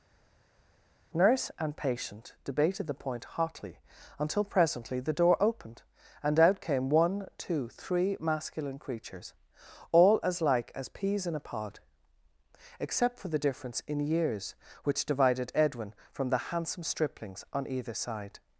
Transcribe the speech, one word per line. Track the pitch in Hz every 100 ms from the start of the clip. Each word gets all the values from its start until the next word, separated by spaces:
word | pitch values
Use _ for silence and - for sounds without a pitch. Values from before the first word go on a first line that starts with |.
| _ _ _ _ _ _ _ _ _ _ _
Nurse | 160 196 254 - -
and | 156 147
patient | 139 120 - 104 - -
debated | - 131 160 190 156
the |
point | 139 135 120
hotly, | - - 160 - 98 - _ - - -
until | 151 208
presently | 208 196 165 123 - 127
the | 139
door | 151 175 175
opened | 214 226 113 117 _ _ - -
and | 147 151
out | 165 202
came | - 135 135
one, | 151 170 196 202 -
two, | - 160 120
three | - - 180 190 196
masculine | 160 156 - - 143 135
creatures, | - 117 - 90 - _ _ _ - - -
all | 165 185 214
as | 180 175
like | 156 123 -
as | - 131
peas | - 196 202 180
in |
a | 156
pod, | - 113 107 - _ _ _ _ _ _ _ _ - -
except | 147 - 247 247
for | 175
the | 151
difference | 143 131 127 -
in | - 147
years | 147 165 156 104 - - - -
which | - -
divided | - 135 131 127 123
Edwin | 151 151 123 104 - -
from | - 131
the | 123 -
handsome | 170 165 -
striplings | 165 - 151 - 104 92 -
on | 139 135
either | 131 123
side. | 107 - 110 101 - _